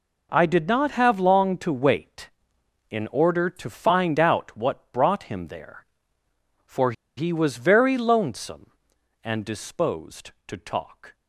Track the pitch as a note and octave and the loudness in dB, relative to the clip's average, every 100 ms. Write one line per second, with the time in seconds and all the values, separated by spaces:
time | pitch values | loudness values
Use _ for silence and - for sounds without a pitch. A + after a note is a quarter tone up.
0 | _ _ _ C#3+ E3+ F3 D#3+ A#3+ D4 A#3 | _ _ _ 2 2 2 0 -2 -2 2
1 | B3 G3 F#3 F#3+ F#3+ F3+ - C3 C#3 F#2 | 0 2 4 4 2 -2 -4 0 2 2
2 | - - - _ _ _ _ _ _ A2 | -4 -20 -20 _ _ _ _ _ _ -8
3 | G#2+ C3 E3+ F3 F3 - A#2+ - E3 F3+ | -6 0 0 0 -4 -6 -14 -2 0 2
4 | F3+ D3+ E3 A2+ - - A#2+ - _ A#2+ | 2 2 2 2 -2 -4 -4 -4 _ 0
5 | D3+ G3+ - G2 E2 E2+ - - _ _ | 0 0 -6 -10 -10 -14 -16 -20 _ _
6 | _ _ _ _ _ _ _ - B2+ A2+ | _ _ _ _ _ _ _ 0 0 0
7 | _ - E3+ E3 D#3 A#2+ B2 G#3+ C4 C4 | _ -8 -4 0 -2 0 4 4 4 0
8 | A3+ A#3 E3 G2+ - D2+ - _ _ _ | 2 2 0 -6 -14 -16 -20 _ _ _
9 | _ _ A2+ A2 G#2 G#2+ - - D#3 E2 | _ _ -6 -6 -6 -10 -10 -4 -4 -4
10 | - - - _ - G2+ - G2+ - _ | -12 -20 -20 _ -16 -16 -8 -8 -8 _
11 | - _ | -20 _